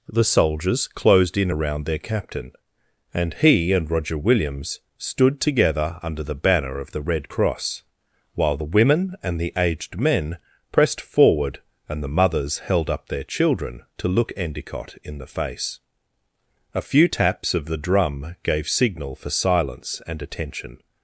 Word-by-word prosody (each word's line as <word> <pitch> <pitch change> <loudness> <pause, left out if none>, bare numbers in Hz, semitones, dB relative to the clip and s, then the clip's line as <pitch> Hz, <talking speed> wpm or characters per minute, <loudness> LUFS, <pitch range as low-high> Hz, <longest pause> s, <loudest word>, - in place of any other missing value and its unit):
The 115 +1 +2
soldiers 85 -5 +3
closed 95 0 +4
in 95 -3 +1
around 75 -3 -2
their 80 -1 -2
captain, 95 - -7 0.6
and 85 -1 -2
he 95 - +5
and 85 -5 0
Roger 80 -1 -2
Williams 75 - 0 0.2
stood 135 +2 +1
together 85 - +1
under 80 -2 -5
the 75 0 -6
banner 70 -4 +1
of 70 - -9
the 75 - -5
red 80 -1 -3
cross, - - -1 0.5
while 75 -2 +1
the 75 - -6
women 145 - +3
and 90 -3 -3
the 85 0 -3
aged 85 -3 -2
men 80 +3 0 0.3
pressed - - +3
forward 70 -2 +3 0.3
and 75 0 -5
the 70 - -5
mothers 80 -3 +1
held 85 -5 -1
up - - -4
their - - -5
children - - -1
to - - -3
look 115 +6 0
Endicott 80 -6 -7
in 75 -1 -10
the 65 - -12
face. - - -4 1.0
A - - -1
few 155 +5 +5
taps 175 - +1
of 80 -4 -2
the 80 0 -3
drum 80 -2 -1
gave 75 +1 -1
signal 80 - +1
for - - -10
silence 85 -10 +1
and 80 -2 -7
attention. - - -8
80 Hz, 155 wpm, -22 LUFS, 75-95 Hz, 1.0 s, he